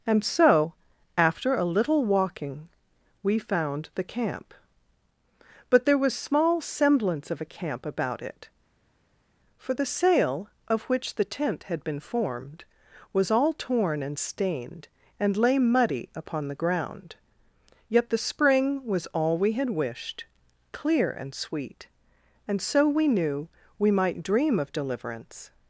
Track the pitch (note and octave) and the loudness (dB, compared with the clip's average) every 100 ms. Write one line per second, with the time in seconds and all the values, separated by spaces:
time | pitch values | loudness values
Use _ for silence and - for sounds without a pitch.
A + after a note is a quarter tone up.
0 | - A3 - - D#4+ D#3+ D#3+ _ _ _ | 2 0 0 4 6 6 2 _ _ _
1 | _ - E3 - B3+ B3+ F3 F3 A#3+ D#4 | _ 2 2 2 -2 0 2 0 2 2
2 | A3+ G3 F#3 - C#3+ C#3 D#3+ _ _ _ | 4 2 0 -4 -10 -10 -16 _ _ _
3 | _ _ G3 A3 - F#3 D3+ C#3+ D#3 - | _ _ -2 -2 -2 -2 -2 -4 -6 -8
4 | F#3 A#3+ A3 G2 - - _ _ _ _ | -6 -4 -4 -4 -12 -20 _ _ _ _
5 | _ _ _ _ - - _ B3 B3 C#4+ | _ _ _ _ -20 -20 _ 4 4 2
6 | C4+ - - D4 E4 E4+ - - C#4+ C#4 | 2 -2 -2 2 2 0 -4 0 2 4
7 | G3+ D#3 - D#3 D3+ - E3 B2 D#3 D3 | 2 -2 -6 -8 -8 -8 -6 -6 -6 -4
8 | C3 A#2+ - - - _ _ _ _ _ | -4 -4 -10 -14 -20 _ _ _ _ _
9 | _ _ _ _ _ _ - B3+ C#4 - | _ _ _ _ _ _ -6 -4 -4 0
10 | F4+ E4 D3 C#3+ G#3 _ _ A3+ - B3+ | 4 4 2 -2 -8 _ _ -4 0 -2
11 | - - G3+ - C#4+ D3+ - E3 - C#3+ | -2 -4 -4 -2 -2 -2 -6 -6 -4 -6
12 | - A#3+ E3+ B2 C3 D#3 - _ _ - | -4 -2 -2 -4 -10 -18 -20 _ _ -20
13 | - F#3+ F#3+ A3+ D4+ D#4 - B3 F#3 D3+ | -4 -2 2 2 2 -2 -2 0 0 -2
14 | C#3 D3 - - F#3+ D3 A#2+ E3+ - _ | -4 -6 -10 -4 -2 -2 -8 -14 -20 _
15 | _ _ G#3 G3 A#3+ C4+ A#3+ B3 A#3+ B2+ | _ _ 0 2 4 4 4 4 2 0
16 | - E3 - D#3 C#3+ C#3+ E3+ F3+ C3+ - | -6 -12 -6 -6 -4 -2 -2 0 -4 -8
17 | - - _ _ _ _ _ _ _ A3+ | -16 -20 _ _ _ _ _ _ _ 0
18 | A#3+ A3+ - - C#4+ C4 C4+ C#4 B3+ F#3 | 2 -4 -4 2 4 4 2 -2 -2 -4
19 | - E3 D#3+ E3 G#3 A3+ C4+ E3 C3 A2+ | -2 -2 0 2 0 0 -2 -2 -2 -4
20 | - - - _ _ _ _ - D4+ D#4+ | -12 -12 -16 _ _ _ _ -6 0 2
21 | F3+ - C3+ - - D#3 C3 - - _ | 0 -2 -10 -10 -6 -6 -6 -12 -20 _
22 | _ _ _ _ - G3+ - C#4+ D4 D4 | _ _ _ _ -4 -4 0 2 4 2
23 | D#4 G#3+ D#3 C#3+ D#3+ _ _ _ G#3 G3 | 2 2 0 -2 -8 _ _ _ 2 4
24 | F#3 E3+ E3+ G#3+ D4+ G3+ C#3 D#3 C#3 A#2+ | 2 -2 -2 0 2 0 -2 -4 -4 -4
25 | A#2+ A#2 - - - _ | -6 -10 -14 -20 -20 _